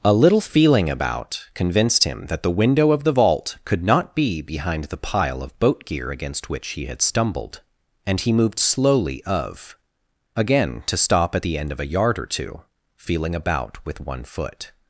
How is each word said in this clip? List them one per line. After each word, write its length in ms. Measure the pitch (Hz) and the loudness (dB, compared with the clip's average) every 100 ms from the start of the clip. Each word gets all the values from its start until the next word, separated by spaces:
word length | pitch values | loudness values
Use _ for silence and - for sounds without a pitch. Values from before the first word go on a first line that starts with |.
A 100 | 104 | 4
little 280 | 104 156 214 | 6 6 4
feeling 480 | - 156 156 127 80 | 2 4 6 6 2
about 560 | 65 64 60 - - - | -2 -4 -6 -8 -12 -14
convinced 520 | - 90 92 117 - 78 | -4 0 2 2 2 0
him 220 | 58 - | -2 -8
that 140 | 80 | -2
the 160 | 90 87 | 0 2
window 340 | 113 139 151 | 4 4 4
of 120 | 151 | 2
the 80 | 151 | 2
vault 480 | 131 104 78 - - - | 4 4 2 -4 -12 -4
could 180 | 92 | -2
not 300 | 92 139 180 | 2 2 0
be 280 | - 135 82 | -2 -2 -2
behind 420 | 71 76 82 78 73 | -6 -6 -4 -4 -6
the 180 | - | -8
pile 380 | - 104 76 65 | -4 -2 -2 -4
of 160 | 65 _ | -10 _
boat 280 | 120 - - | 0 0 -6
gear 260 | 73 62 | -8 -6
against 380 | 67 71 69 - | -8 -6 -8 -6
which 180 | 69 - | -8 -8
he 160 | - 64 | -10 -10
had 160 | 64 | -2
stumbled, 600 | - - 113 - 52 - _ _ _ _ - | 0 0 -2 -4 -10 -16 _ _ _ _ -2
and 140 | 95 | 0
he 120 | 117 | 2
moved 280 | 113 113 - | 4 2 2
slowly 640 | - - 135 139 78 67 | 0 2 4 2 0 -6
of! 520 | - 92 53 85 - - _ _ _ _ _ - | -4 -4 -4 -12 -18 -20 _ _ _ _ _ -4
Again, 480 | 107 139 82 58 - | 2 2 2 -4 -4
to 120 | - | -2
stop 360 | - 92 85 | 2 2 2
at 80 | 92 | 0
the 160 | 90 73 | -2 -4
end 160 | 73 | -4
of 80 | 69 | -6
a 60 | 71 | -4
yard 320 | 87 113 113 | 0 0 -2
or 80 | 60 | -6
two, 340 | - 64 - _ _ _ _ | -6 -8 -12 _ _ _ _
feeling 360 | - 82 80 | -4 -2 -2
about 440 | 85 85 76 55 - - | -4 -2 -4 -6 -10 -10
with 120 | - | -8
one 260 | 71 65 | -8 -10
foot. 480 | 60 - 73 - - _ | -10 -8 -8 -10 -20 _